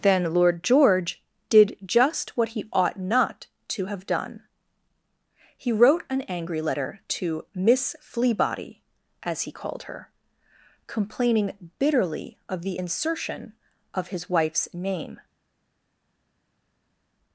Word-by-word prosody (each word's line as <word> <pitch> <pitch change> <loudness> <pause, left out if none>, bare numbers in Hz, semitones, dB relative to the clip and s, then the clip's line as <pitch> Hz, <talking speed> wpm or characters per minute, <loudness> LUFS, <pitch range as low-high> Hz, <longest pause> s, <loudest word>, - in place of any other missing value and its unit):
Then 185 -4 +3
Lord 175 -1 +3
George 190 - +4 0.3
did 215 -1 +7
just 250 - +2
what 230 -2 +2
he 225 -3 -6
ought 185 +1 +1
not 220 +8 0 0.2
to 190 - -2
have 195 -1 -7
done. - - -3 1.2
He 245 - -2
wrote 255 +10 +6
an 265 0 -1
angry 170 -6 -4
letter 155 +3 -3
to 160 -3 -2
Miss 240 +10 +3
Fleabody, 240 -5 -1 0.4
as - - -2
he - - -8
called - - -8
her, - - -12 0.7
complaining 210 -4 -1
bitterly 260 - 0
of 185 -2 -5
the 185 0 -5
insertion 185 - -3 0.4
of 180 -1 -4
his 180 -2 -7
wife's 160 -2 +1
name. 180 -1 -5
195 Hz, 115 wpm, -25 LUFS, 175-235 Hz, 1.2 s, did